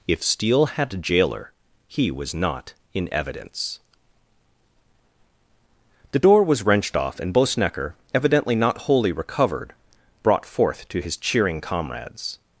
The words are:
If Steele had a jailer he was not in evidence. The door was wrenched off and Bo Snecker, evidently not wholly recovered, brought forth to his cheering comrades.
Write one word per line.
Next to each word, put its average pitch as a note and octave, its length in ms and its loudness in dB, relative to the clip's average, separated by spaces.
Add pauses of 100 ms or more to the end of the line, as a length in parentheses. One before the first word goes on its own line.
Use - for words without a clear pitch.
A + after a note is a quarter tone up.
If E2+ 160 -2
Steele B2 440 2
had C#3 260 -6
a G2 40 -8
jailer E2+ 540 0 (360)
he B2+ 240 -2
was C#2 220 -8
not E2 400 -4 (200)
in F#2 180 -4
evidence. - 680 -8 (2250)
The C#3 80 0
door G3+ 240 8
was C#3+ 220 2
wrenched G2+ 300 2
off C2+ 240 -2
and F2+ 140 -4
Bo B2 100 6
Snecker, F2 500 -2 (200)
evidently C#3 420 2
not A#2 240 0
wholly A#2+ 320 2
recovered, E2 640 -2 (500)
brought G#2 220 4
forth - 440 -2
to F2+ 120 -4
his E2 160 -8
cheering F#2 440 -2
comrades. - 800 -8 (200)